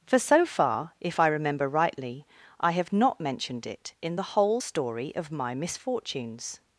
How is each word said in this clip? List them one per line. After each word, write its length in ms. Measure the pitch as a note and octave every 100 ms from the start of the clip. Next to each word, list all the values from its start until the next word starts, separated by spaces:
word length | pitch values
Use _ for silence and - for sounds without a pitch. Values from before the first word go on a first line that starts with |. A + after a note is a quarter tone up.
For 140 | - B3+
so 260 | - D4+
far, 480 | F4 - C#3 A2+ D#3 _
if 200 | F3 E3
I 80 | D#3+
remember 420 | D3+ D3+ C#3+ C#3
rightly, 560 | D3+ E3 - B2+ C3 - - - -
I 120 | E3+
have 200 | F3 F3
not 280 | G3+ B3+ -
mentioned 460 | D3 B2 - B2
it 280 | A2+ G2+ - _
in 160 | E3
the 180 | F3 F#3+
whole 280 | - G3+ A#3
story 580 | - - B2+ A2+ C#3
of 160 | - D#3
my 240 | D3+ B2
misfortunes." 1040 | B2+ E3+ - - B3 - C#3 A#2 A2+ - - _